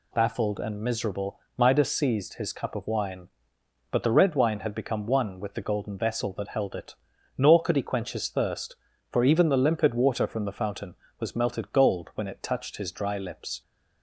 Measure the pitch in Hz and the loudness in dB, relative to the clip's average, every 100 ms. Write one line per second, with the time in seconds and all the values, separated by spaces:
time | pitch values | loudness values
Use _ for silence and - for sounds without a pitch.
0 | _ 110 113 - 107 101 110 104 113 113 | _ 0 0 0 -2 -2 -4 -4 -2 -2
1 | 110 98 98 _ _ - 123 135 139 - | -2 -2 -6 _ _ 4 4 6 2 0
2 | 139 110 92 - 104 - - 107 104 110 | 0 0 -4 -8 -8 -6 -6 -6 -4 -2
3 | 98 92 87 _ _ _ _ _ _ 120 | -2 -6 -14 _ _ _ _ _ _ 0
4 | 113 120 185 143 117 104 110 110 - 107 | 4 4 4 4 0 0 -4 -6 -4 -4
5 | 104 135 113 92 101 - 107 104 101 98 | 0 0 0 -6 -8 -6 -4 -4 -4 -2
6 | 110 - 101 92 98 113 98 95 - - | -2 -2 -6 -6 -6 -4 -4 -8 -12 -20
7 | _ _ _ - 139 165 165 147 - 123 | _ _ _ 2 6 6 6 0 0 -4
8 | 120 110 - - 104 90 - - _ _ | -4 -6 -4 -2 -2 -4 -10 -16 _ _
9 | _ 123 127 160 165 131 135 165 147 113 | _ 2 4 4 4 4 2 2 2 4
10 | 131 127 110 113 101 - 110 98 92 - | 2 2 -2 -2 -4 -2 -4 -4 -10 -12
11 | _ _ 113 120 120 - 107 139 131 92 | _ _ -4 0 0 -2 0 4 4 2
12 | 104 - 98 - - 127 - - 92 - | -6 -6 -6 -8 -6 -6 -6 -8 -8 -4
13 | 101 104 92 80 - - _ _ _ _ | -4 -4 -6 -10 -12 -12 _ _ _ _